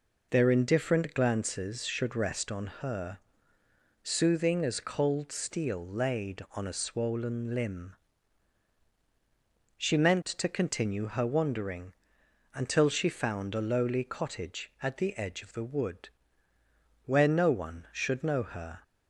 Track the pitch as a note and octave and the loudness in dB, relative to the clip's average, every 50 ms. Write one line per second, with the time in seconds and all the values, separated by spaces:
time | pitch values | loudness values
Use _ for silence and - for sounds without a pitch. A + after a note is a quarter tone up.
0 | _ _ _ _ _ _ - B2 B2 B2+ B2+ B2 B2+ B2 D#3+ D#3 - - E3+ E3 | _ _ _ _ _ _ 4 6 6 6 6 6 6 4 4 2 4 2 2 2
1 | E3 D#3+ - - B2+ A#2+ A2+ A2 G#2 - - G#2 F#2 G2 A2+ A#2+ - - - - | 2 0 0 2 4 4 4 2 -2 -2 -4 -4 -6 -6 -6 -6 -6 -6 -2 -2
2 | C3 A#2 - A#2 G#2+ F2+ E2+ - - - A2 G2 G#2 G2+ - - - C3+ A#2 G2 | -2 -2 0 0 -2 -2 -2 -4 -6 -6 -4 -6 -6 -8 -8 -8 -6 -6 -4 -4
3 | F2 F2 G2 - _ _ _ _ _ _ _ _ _ _ _ _ _ _ _ _ | -6 -8 -10 -12 _ _ _ _ _ _ _ _ _ _ _ _ _ _ _ _
4 | _ - - - E3 E3+ E3+ D#3+ E3+ E3 E3+ F3 E3 B2+ A2+ - - - - - | _ -6 0 2 4 4 4 4 2 2 2 2 0 0 -2 -2 -8 -6 0 2
5 | D3 C#3+ C#3+ C#3+ D3 - - - - - - E3+ D#3+ C3 G2+ F2+ F2 F#2 G2 A2 | 2 2 2 0 -4 -6 -8 -8 -8 -6 -4 -4 -2 -2 -2 -4 -6 -6 -2 -2
6 | B2+ C3+ B2+ A2 G2+ G2 F#2 - F#2+ _ - G#2+ G2 F#2+ F2 - - - - A#2 | 0 0 0 -2 -4 -6 -8 -10 -12 _ -8 -6 -6 -4 -4 -6 -8 -6 -2 -2
7 | A#2 A#2 A#2 A#2 A#2+ A#2+ A#2+ A#2 A#2 A#2 A#2+ B2 A#2+ G#2+ F#2+ F2 F2+ F#2+ F#2+ _ | -2 0 -2 -2 -2 -4 -4 -4 -4 -2 -2 -2 -2 -2 -4 -8 -10 -12 -16 _
8 | _ _ _ _ _ _ _ _ _ _ _ _ _ _ _ _ _ _ _ _ | _ _ _ _ _ _ _ _ _ _ _ _ _ _ _ _ _ _ _ _
9 | _ _ _ _ _ _ _ _ _ _ _ _ _ _ _ _ - - E3+ D3+ | _ _ _ _ _ _ _ _ _ _ _ _ _ _ _ _ 0 2 4 4
10 | D3+ E3+ F#3 F#3 - - - - - F3 - - F#3 D#3 - - A#2 G#2 G2 G2+ | 6 6 4 4 0 -6 -6 -4 -4 -4 0 0 -2 0 0 -2 0 0 0 -2
11 | G#2+ A2 - B2+ A#2+ A#2+ C3+ D#3 D#3+ D3 B2 A2 G2+ G2 F2+ F2 F2 F#2+ - _ | -4 -2 0 0 0 2 2 2 2 2 0 -2 -4 -4 -6 -8 -10 -14 -18 _
12 | _ _ _ _ _ _ _ _ _ _ - - B2+ - - D#3 D3+ D3 - - | _ _ _ _ _ _ _ _ _ _ -6 -6 -4 0 4 4 4 4 4 2
13 | - F3 - - - A#2 G#2+ G2 G2 G2 G2+ A2 A2 G#2+ A#2+ B2 B2 B2 B2 B2+ | 0 0 0 0 -2 -2 0 -2 -4 -2 -2 -2 0 2 2 2 2 2 0 -2
14 | B2+ _ - - E3+ - - - F2 E2 - - - - _ _ - C3+ B2+ - | -2 _ -6 -6 -6 -6 -4 -8 -8 -8 -8 -12 -14 -14 _ _ -6 -6 -2 -2
15 | F#3 G3 F#3+ - G#2 F#2 - - - - - A#2 A2+ B2 C#3+ D3 B2 F#2 E2+ - | -2 -2 -2 -4 -6 -6 -6 -10 -14 -10 -8 -8 -8 -4 -2 -2 -2 -2 -4 -10
16 | - - _ _ _ _ _ _ _ _ _ _ _ _ _ _ _ _ _ _ | -18 -20 _ _ _ _ _ _ _ _ _ _ _ _ _ _ _ _ _ _
17 | _ - C3 C#3+ D3 D3 D#3 E3 F3+ E3+ B2+ G2 E2 D#2+ E2+ E2 - - - - | _ 2 6 6 6 6 6 6 6 4 4 2 -2 -8 -10 -14 -16 -12 -8 -6
18 | - - C3 C3 - D#3 D3 C3 A2 - - F2+ E2 E2 D#2+ - _ _ _ _ | -2 -2 -2 0 0 0 0 0 -2 -4 -6 -10 -10 -10 -12 -14 _ _ _ _
19 | _ | _